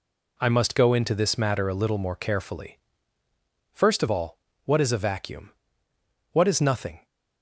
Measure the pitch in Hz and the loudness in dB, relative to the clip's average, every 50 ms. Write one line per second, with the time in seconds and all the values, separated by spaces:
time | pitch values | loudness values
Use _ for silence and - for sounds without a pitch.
0 | _ _ _ _ _ _ _ _ 127 120 120 120 113 - - - 123 120 123 120 | _ _ _ _ _ _ _ _ 0 2 2 2 2 2 2 4 4 4 4 2
1 | 117 - 110 98 107 101 - - 110 104 104 98 98 95 95 95 107 110 107 101 | 0 -2 0 -2 0 -2 0 -2 0 0 0 0 -2 -2 -2 -2 -2 -2 -2 -2
2 | 95 92 87 _ - 117 104 98 - - 101 80 - - - _ _ _ _ _ | -4 -6 -6 _ -4 -2 -2 -2 -4 -6 -12 -12 -12 -16 -18 _ _ _ _ _
3 | _ _ _ _ _ _ _ _ _ _ _ _ _ _ _ - 190 214 214 - | _ _ _ _ _ _ _ _ _ _ _ _ _ _ _ 2 2 2 2 2
4 | 160 113 107 90 82 80 _ _ _ _ _ _ _ - 143 151 147 117 120 101 | 0 0 0 -2 -4 -6 _ _ _ _ _ _ _ 0 2 2 2 0 0 -2
5 | 95 104 95 92 - - - 73 87 95 _ _ _ _ _ _ _ _ _ _ | -2 -4 -4 -6 -10 -12 -14 -14 -16 -20 _ _ _ _ _ _ _ _ _ _
6 | _ _ _ _ _ _ _ 156 180 202 165 - 147 139 127 - - 85 78 - | _ _ _ _ _ _ _ 2 2 4 2 2 2 0 0 -2 -6 -12 -12 -14
7 | _ _ _ _ _ _ _ _ | _ _ _ _ _ _ _ _